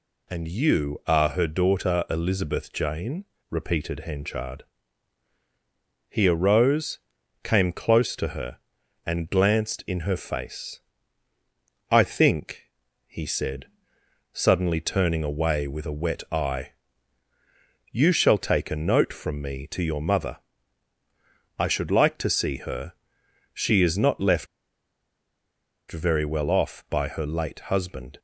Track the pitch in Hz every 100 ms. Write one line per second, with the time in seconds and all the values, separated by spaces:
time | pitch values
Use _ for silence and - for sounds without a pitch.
0 | _ _ _ 87 82 95 151 90 71 71
1 | - 78 76 76 80 80 92 98 95 87
2 | - 80 85 95 78 78 - - 78 78
3 | 101 170 - _ _ 82 - 85 - 73
4 | 82 73 71 67 64 65 - _ _ _
5 | _ _ _ _ _ _ _ _ _ _
6 | _ - 95 82 95 110 127 151 - -
7 | _ _ _ _ - 110 90 - - 113
8 | 123 - 78 80 62 - _ _ _ _
9 | - 85 82 95 101 110 107 - - 90
10 | 82 90 - 65 62 - - - _ _
11 | _ _ _ _ _ _ _ _ _ 117
12 | - - 156 80 - - _ _ _ _
13 | _ - 76 - 69 67 - _ _ _
14 | _ _ _ - - 90 90 82 - 98
15 | 90 82 76 73 80 76 71 73 76 76
16 | 82 - - 82 69 67 64 _ _ _
17 | _ _ _ _ _ _ _ _ _ 110
18 | 165 - - 104 - 80 - 78 80 123
19 | - - 87 73 69 67 71 - 82 76
20 | 80 98 64 - _ _ _ _ _ _
21 | _ _ _ _ _ - 90 - 82 101
22 | 151 - 107 - 76 67 - 64 76 _
23 | _ _ _ _ _ - - 104 87 87
24 | 131 - 98 85 - _ _ _ _ _
25 | _ _ _ _ _ _ _ _ - 85
26 | 85 78 76 76 73 95 76 - _ 73
27 | 71 - 76 82 78 - - 98 90 67
28 | 64 64